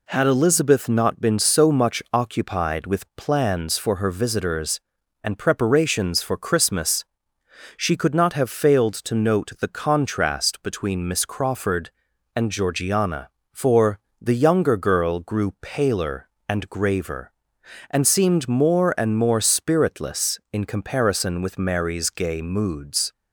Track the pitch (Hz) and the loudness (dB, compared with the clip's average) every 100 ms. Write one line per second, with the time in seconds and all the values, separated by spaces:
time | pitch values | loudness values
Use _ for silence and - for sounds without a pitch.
0 | - 131 135 131 170 160 139 135 - 113 | -4 0 2 4 2 2 4 2 4 2
1 | 113 - 113 107 - - 156 139 120 - | 2 2 0 2 2 4 4 4 2 -2
2 | - 120 120 - - 95 82 80 90 95 | -2 -2 -2 -6 -4 -2 -2 -4 -2 -4
3 | - - - 147 120 90 82 - 113 92 | -4 -12 -2 0 0 -2 -2 -2 -2 -2
4 | 98 90 120 107 90 80 78 - _ _ | -2 -2 -2 -2 -2 -4 -4 -8 _ _
5 | _ _ 107 101 - - 113 147 160 - | _ _ -8 -2 -2 0 2 2 2 0
6 | 92 85 - 92 - 170 - 92 80 - | 0 -2 -4 -6 0 0 2 0 -2 -4
7 | - _ _ _ _ - - - - 170 | -6 _ _ _ _ -20 -20 -6 -2 0
8 | 160 156 170 151 123 - 151 139 113 98 | 2 2 0 0 -4 2 4 6 4 -2
9 | - 113 110 104 - - 101 - 151 151 | -4 0 2 2 -2 -6 -6 -4 0 0
10 | 135 - 78 71 - - 101 - 104 92 | 0 0 -2 0 -4 -4 -12 -6 -4 -2
11 | 90 90 - - 131 127 104 87 82 _ | -2 -4 -4 -4 -4 -2 -2 -2 -4 _
12 | _ _ _ 120 113 104 92 87 92 104 | _ _ _ -4 -2 0 -2 -2 -2 0
13 | 98 73 69 _ _ - 135 117 107 101 | 0 -4 -10 _ _ -2 4 4 4 0
14 | _ _ 107 120 151 185 165 107 101 90 | _ _ -2 2 4 4 2 2 2 2
15 | 85 87 87 107 101 - - - 139 104 | 2 -2 -4 -2 -2 -4 -12 -2 0 0
16 | 78 65 - _ - 104 90 92 101 98 | -2 -6 -14 _ -6 -6 -6 -2 0 0
17 | - 65 67 _ _ _ - - - 139 | -4 -12 -12 _ _ _ -20 -20 -4 0
18 | 135 - 185 175 127 123 151 175 180 - | 2 2 2 2 0 2 2 4 2 0
19 | 110 110 117 113 - - - 160 117 - | 0 2 2 2 0 0 0 2 2 0
20 | 69 71 - - _ 104 101 104 - 139 | -10 -4 -6 -6 _ -6 -4 -6 -4 0
21 | 110 92 95 87 92 - 92 90 85 85 | 0 0 -2 -2 -4 -2 -2 0 -2 -4
22 | 82 - 87 80 82 98 104 73 71 - | -6 -4 -4 -4 -4 -2 -2 -4 -6 -6
23 | - _ _ | -6 _ _